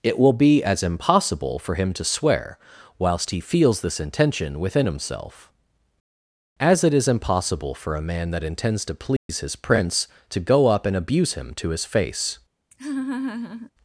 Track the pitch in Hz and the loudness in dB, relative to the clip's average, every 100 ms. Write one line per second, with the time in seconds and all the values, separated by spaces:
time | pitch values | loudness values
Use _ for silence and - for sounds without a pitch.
0 | 117 98 131 120 143 147 - 98 87 85 | 0 6 4 6 6 6 2 0 -2 0
1 | - 190 - 82 67 65 - 87 95 90 | 2 2 2 -4 -4 -6 -4 -2 -2 -2
2 | - - 151 85 - - - - - _ | -6 -2 0 0 -2 -18 -20 -20 -20 _
3 | 90 87 - 92 - 170 143 104 85 - | -2 0 -4 -6 -2 4 4 4 -4 -4
4 | 76 - 151 - 76 71 92 147 120 80 | -6 0 0 0 -6 -4 0 0 0 -4
5 | - 55 50 - - _ _ _ _ _ | -8 -10 -12 -18 -20 _ _ _ _ _
6 | _ _ _ _ _ _ 147 180 165 147 | _ _ _ _ _ _ 2 4 6 4
7 | 127 117 - 92 - 82 71 67 - 78 | 4 0 2 0 0 -4 -4 -6 -6 -4
8 | 80 85 85 82 80 82 117 107 - - | -4 -4 -4 -4 -4 -4 -2 -2 -4 -8
9 | - 135 - - 71 - - - 90 - | -4 -4 -4 -8 -8 -10 0 2 2 -2
10 | - _ _ - 85 135 127 104 - 95 | -6 _ _ -6 2 4 6 4 0 -2
11 | 85 151 175 - 62 - 85 80 - 110 | 0 0 0 -4 -10 -6 -4 -4 0 0
12 | 80 - - - _ _ _ _ 277 269 | 0 -4 -8 -8 _ _ _ _ -8 -6
13 | 262 262 262 226 220 226 226 _ | -4 -4 -6 -6 -10 -12 -16 _